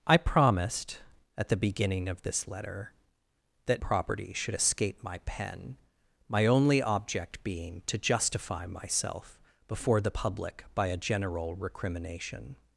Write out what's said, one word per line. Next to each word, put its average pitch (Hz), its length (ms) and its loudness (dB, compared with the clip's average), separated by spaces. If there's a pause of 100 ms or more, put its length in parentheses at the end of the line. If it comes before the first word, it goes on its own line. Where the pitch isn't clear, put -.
I 160 100 10
promised, 123 840 4 (360)
at 107 120 -2
the 113 60 4
beginning 98 540 0
of 90 140 -6
this - 240 -4
letter, 101 460 -10 (720)
that 123 160 2
property 98 560 -2
should - 220 -4
escape - 480 0
my 90 220 -8
pen, 95 520 -8 (520)
my 107 180 4
only 135 340 6
object 104 640 -2
being 87 440 -6
to 110 120 -2
justify 98 680 -2
myself - 760 -6 (260)
before 107 340 2
the 101 120 0
public - 640 -4
by 101 140 2
a 90 100 -2
general 85 580 -2
recrimination. 90 1000 -6 (200)